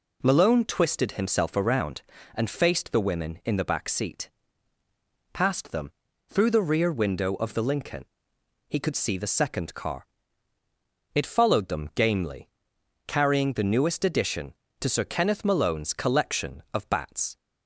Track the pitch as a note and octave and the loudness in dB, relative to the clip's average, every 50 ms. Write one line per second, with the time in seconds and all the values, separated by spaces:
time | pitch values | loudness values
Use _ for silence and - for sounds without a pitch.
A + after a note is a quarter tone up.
0 | _ _ _ _ - C3 C3+ D3+ F#3 A3 B3 A#3+ A3+ - - - F3 - - - | _ _ _ _ 2 4 6 6 6 6 6 4 2 0 0 0 0 0 2 -2
1 | C3 G#2 - - G2 F#2 - - E2+ E2 - G#2 F#2+ A2+ B2+ C3 F2+ D2+ C#2 - | -2 -2 -2 -4 -4 0 0 0 0 0 0 0 0 2 0 0 0 -4 -6 -12
2 | _ _ - - - - - - A#2 - - - E3+ F3 F3 - - - - A#2 | _ _ -20 -20 -20 -12 -4 -4 -4 -4 0 2 2 2 2 0 -4 0 0 2
3 | G2 G2 F2 E2 D#2+ D#2+ E2 - _ A2+ G#2 F#2+ F2+ - E2 D2+ - - - - | 2 2 0 0 -2 -4 -6 -6 _ -2 0 0 0 0 -2 -4 -4 -6 -4 -4
4 | A#2 F2 - - - - _ _ _ _ _ _ _ _ _ _ _ _ _ _ | -4 -6 -6 -10 -16 -16 _ _ _ _ _ _ _ _ _ _ _ _ _ _
5 | _ _ _ _ _ _ _ - F3+ G3 F#3 - - - - D#2+ D2 C#2+ _ _ | _ _ _ _ _ _ _ 0 0 0 0 -4 -10 -6 -6 -6 -6 -8 _ _
6 | _ _ _ _ _ _ - F#3+ G#3+ A#3 G3+ A3 F#3+ D3+ D#3 D#3+ E3+ F3 D#3 A#2 | _ _ _ _ _ _ 0 2 2 4 4 2 2 2 2 2 2 0 2 0
7 | G#2+ G2+ F#2+ F2+ F#2+ F#2+ G2 - A2+ A2 - A#2 A2 B2+ D3 C#3+ - - - C#2 | 0 0 2 0 0 -2 0 -2 -4 -2 -2 -2 0 0 -2 -2 -4 -6 -12 -12
8 | B1 _ _ _ _ _ _ _ _ _ _ _ _ _ - D3 - D#3 C#3+ - | -12 _ _ _ _ _ _ _ _ _ _ _ _ _ -6 -2 -2 -2 -4 -2
9 | - - G2 F2+ G2+ G2 - - D3+ C3+ - - E2+ - - - - E2 C#2 C2+ | -2 -2 -2 -2 -2 -4 0 0 -2 -2 -2 -6 -6 -6 -8 -8 -6 -6 -6 -6
10 | - _ _ _ _ _ _ _ _ _ _ _ _ _ _ _ _ _ _ _ | -10 _ _ _ _ _ _ _ _ _ _ _ _ _ _ _ _ _ _ _
11 | _ _ _ D3 C#3 - - - A#3 A3+ D#3+ A2+ F#2+ - F2+ D#2 D2+ D2+ _ - | _ _ _ -4 -4 0 2 4 4 6 4 2 2 0 -4 -4 -4 -4 _ 2
12 | A2+ A2+ G#2+ F#2+ F2+ D2 C#2 B1 - _ _ _ _ _ _ _ _ _ _ _ | 2 2 2 0 -2 -2 -6 -10 -16 _ _ _ _ _ _ _ _ _ _ _
13 | _ - - D3 D3 C#3+ C#3+ C#3 C#3 C#3 B2+ - G2+ G2 G#2+ B2 C#3+ E3+ E3 - | _ -4 0 2 2 4 2 2 2 0 0 0 0 2 2 2 2 0 0 -2
14 | - F#3 D#3 A#2+ G2+ - - E2 C#2+ C#2 - _ _ _ _ _ - C3 - A#2 | -2 0 0 0 0 0 -4 -6 -8 -10 -14 _ _ _ _ _ -4 -2 -2 -2
15 | G2+ - - - F3 G3+ G#3+ - - G3+ G3 E3 A2 F2+ D#2+ D#2 D2+ - - - | -2 -2 -2 -2 0 0 -2 -2 0 0 2 2 2 0 0 -2 -4 -6 -8 -4
16 | - B2+ B2 D3 - _ - - - C#2+ B1+ B1+ - _ - A2 - _ G#2+ E2 | -2 0 2 2 0 _ -6 -6 -6 -8 -10 -14 -16 _ -6 -6 -2 _ -4 -4
17 | C2+ _ - - - - - _ _ _ _ _ _ | -4 _ -8 -8 -8 -8 -10 _ _ _ _ _ _